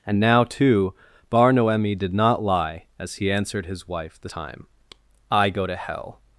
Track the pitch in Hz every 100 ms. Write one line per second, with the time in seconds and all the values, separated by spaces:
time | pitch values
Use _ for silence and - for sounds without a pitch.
0 | - 101 110 120 117 - 139 107 95 -
1 | _ _ _ 117 120 127 113 110 104 98
2 | 95 98 113 113 104 90 80 82 _ _
3 | 90 - 98 101 101 104 92 92 - 87
4 | 80 _ - - 73 58 - _ _ -
5 | _ _ _ 107 101 101 92 90 - 76
6 | - - _